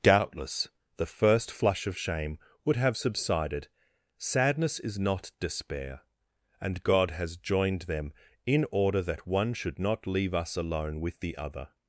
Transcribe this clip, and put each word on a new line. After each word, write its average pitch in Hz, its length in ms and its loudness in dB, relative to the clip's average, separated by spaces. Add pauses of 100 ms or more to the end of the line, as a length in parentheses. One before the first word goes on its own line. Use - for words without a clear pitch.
Doubtless 95 640 4 (300)
the 82 80 0
first 110 460 4
flush - 360 0
of 95 100 -4
shame 78 400 -4 (260)
would 151 120 2
have 123 220 0
subsided; 80 720 -2 (500)
sadness 143 640 0
is 101 200 -6
not 98 400 0
despair, 69 640 -6 (580)
and 92 240 -4
God 92 280 4
has 85 260 -6
joined 95 440 0
them 76 300 -6 (340)
in 147 260 2
order 98 300 2
that 82 240 -4
one 101 280 0
should - 260 -6
not 104 260 -2
leave 95 280 0
us 85 220 -2
alone 78 440 -2
with 85 200 -4
the 85 160 -6
other. 69 340 -8 (180)